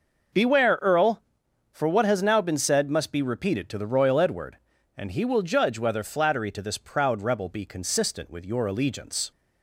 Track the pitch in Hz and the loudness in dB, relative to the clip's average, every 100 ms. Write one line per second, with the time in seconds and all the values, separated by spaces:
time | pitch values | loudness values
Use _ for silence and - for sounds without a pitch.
0 | _ _ _ 185 240 285 240 180 196 175 | _ _ _ 0 4 4 4 4 4 4
1 | 214 220 _ _ _ _ _ - 151 190 | 4 2 _ _ _ _ _ -4 0 2
2 | 208 202 202 220 175 151 - 143 143 156 | 2 2 2 2 2 -2 2 2 2 -2
3 | 147 147 131 117 202 123 - 104 104 131 | -2 -4 -2 -2 -2 -2 -4 -8 -2 2
4 | 135 135 175 90 67 - _ _ _ - | 4 4 0 -2 -10 -14 _ _ _ -12
5 | 98 101 247 247 170 269 202 110 117 110 | -8 -4 0 0 0 0 0 0 -2 -2
6 | 101 147 156 139 104 98 98 - - 147 | -6 0 0 0 -4 -6 -8 -8 -6 -2
7 | 139 110 107 117 92 107 98 95 90 - | 0 0 -2 -4 -4 -8 -10 -10 -4 -2
8 | 214 - - 85 90 120 104 101 139 98 | -2 -6 -12 -12 -6 -4 -2 -2 -2 -4
9 | - - - _ _ _ | -10 -8 -8 _ _ _